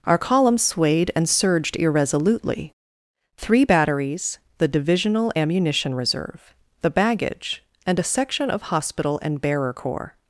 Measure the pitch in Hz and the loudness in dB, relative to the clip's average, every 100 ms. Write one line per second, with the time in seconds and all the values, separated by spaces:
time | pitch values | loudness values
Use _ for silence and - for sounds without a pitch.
0 | - 170 - 262 254 233 - - 156 160 | 2 0 2 4 4 2 0 2 2 2
1 | 180 - 165 - 196 170 151 - 165 151 | 2 0 0 0 2 2 0 0 2 2
2 | 143 147 170 233 - - 156 _ _ _ | 2 2 2 0 -2 -6 -8 _ _ _
3 | _ _ _ - - 233 269 170 151 143 | _ _ _ -14 2 2 4 4 4 0
4 | 139 156 - - _ _ 160 151 143 180 | -2 -4 -8 -10 _ _ 0 0 2 0
5 | 214 220 226 160 156 185 165 143 143 127 | 2 0 0 0 0 0 0 -2 -4 -4
6 | 123 - - - - _ _ _ 165 170 | -4 -4 -8 -14 -20 _ _ _ -2 2
7 | 214 226 - - - - _ _ - 180 | 0 0 -4 -6 -10 -10 _ _ -2 -2
8 | 175 - 269 285 - 208 - 160 - - | 0 -2 -4 -4 -2 -4 -2 -4 -4 -4
9 | 147 147 156 147 143 147 131 123 131 - | -4 -2 -4 -2 -2 -2 -2 -4 -6 -6
10 | 170 _ | -10 _